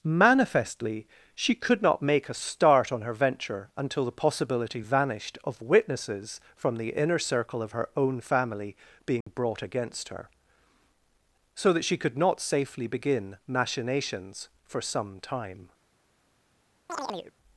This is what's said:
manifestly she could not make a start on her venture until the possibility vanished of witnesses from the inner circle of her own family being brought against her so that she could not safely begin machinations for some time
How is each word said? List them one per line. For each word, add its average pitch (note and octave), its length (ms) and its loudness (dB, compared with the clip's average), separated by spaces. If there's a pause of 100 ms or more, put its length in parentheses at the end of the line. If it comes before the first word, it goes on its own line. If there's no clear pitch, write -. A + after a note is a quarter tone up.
manifestly D#3+ 1000 4 (300)
she - 200 2
could A#3 260 2
not F#3 200 4
make C#3+ 260 2
a C3 60 -6
start C#3 580 6
on A#2+ 100 -2
her A2+ 120 -6
venture B2 640 0
until C#3 260 -2
the A#2+ 80 -2
possibility B2+ 680 0
vanished A#2+ 640 0
of - 160 -6
witnesses A2+ 800 0 (160)
from B2 200 -2
the A2+ 140 -4
inner E3 280 0
circle A#2+ 440 -2
of A2 100 -6
her A#2 240 -4
own C3+ 240 0
family A2+ 560 -2 (300)
being A#2 240 -2
brought A#2+ 320 -2
against A2+ 460 -6
her - 220 -12 (1200)
so - 200 2
that E3 100 0
she - 140 -2
could B2+ 180 -4
not E3 240 0
safely C3+ 480 -4
begin A#2+ 480 -2 (100)
machinations B2 1000 -4 (160)
for - 160 -6
some G2+ 400 -6
time F#2 480 -10 (1900)